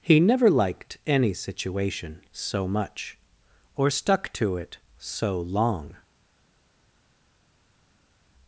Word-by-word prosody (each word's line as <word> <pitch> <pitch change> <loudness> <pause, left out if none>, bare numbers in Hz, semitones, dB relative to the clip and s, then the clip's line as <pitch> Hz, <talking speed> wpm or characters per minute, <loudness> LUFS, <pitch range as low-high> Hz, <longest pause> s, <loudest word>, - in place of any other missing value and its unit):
He 160 -3 +7
never 230 +6 +6
liked 95 - 0
any 135 -9 +3
situation 95 -3 -5
so 95 -2 -3
much 105 +2 -4 0.6
or 140 +1 +3
stuck 180 +7 +1
to 100 -5 -1
it 85 - -10 0.2
so 100 -5 -3
long. 95 -2 -2
100 Hz, 90 wpm, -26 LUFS, 90-140 Hz, 0.6 s, He